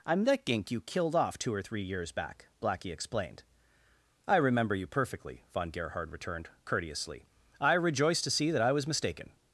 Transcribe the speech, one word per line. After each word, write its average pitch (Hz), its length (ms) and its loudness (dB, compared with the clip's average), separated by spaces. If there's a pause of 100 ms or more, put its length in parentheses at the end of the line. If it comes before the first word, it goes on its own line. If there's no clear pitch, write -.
"I'm 180 200 2
that' 269 200 2
gink 110 260 0
you 117 100 -2
killed 165 340 0
off 127 220 2
two 123 160 -2
or 98 80 0
three 101 240 -6
years 92 280 -4
back," - 360 -8 (140)
Blackie 95 320 -2
explained. 78 500 -6 (840)
"I 196 100 6
remember 120 380 4
you 95 120 -4
perfectly," - 640 -4
Von 87 200 -2
Gerhard 82 400 -6
returned, 82 380 -8 (160)
courteously. 82 600 -4 (340)
"I 147 140 4
rejoice 165 480 2
to 147 80 -4
see 156 220 0
that 127 100 2
I 123 100 4
was 143 160 0
mistaken." - 440 -4 (220)